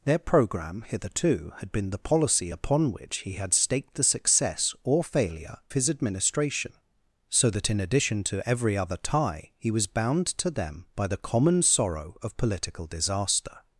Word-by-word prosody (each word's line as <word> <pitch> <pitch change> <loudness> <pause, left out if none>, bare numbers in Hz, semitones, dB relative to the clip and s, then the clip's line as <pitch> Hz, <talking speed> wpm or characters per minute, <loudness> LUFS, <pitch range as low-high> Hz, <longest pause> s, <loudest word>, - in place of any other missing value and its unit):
Their 145 +4 +2
programme 110 - 0
hitherto - - -2
had 100 - -12
been 100 -4 -4
the 100 0 -9
policy 150 - +3
upon 140 - 0
which 85 - -7
he 95 - -9
had 95 -1 -3
staked 130 +7 +3
the 140 - -4
success - - +4
or 150 +7 +2
failure 90 - -3 0.2
his 135 +1 +2
Administration, 140 +1 -1 0.6
so - - +6
that 105 +2 -1
in 105 -2 -1
addition 110 0 0
to 100 +3 -3
every 120 -4 0
other 95 -2 -4
tie 150 0 -3
he 115 - -3
was 110 -2 +1
bound 130 - -1
to 180 - -1
them 90 - -7
by 100 - -2
the 100 - -4
common 170 - +2
sorrow 85 - +3
of 105 -3 -9
political 95 -6 -4
disaster. 95 +4 -1
110 Hz, 165 wpm, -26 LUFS, 95-140 Hz, 0.6 s, so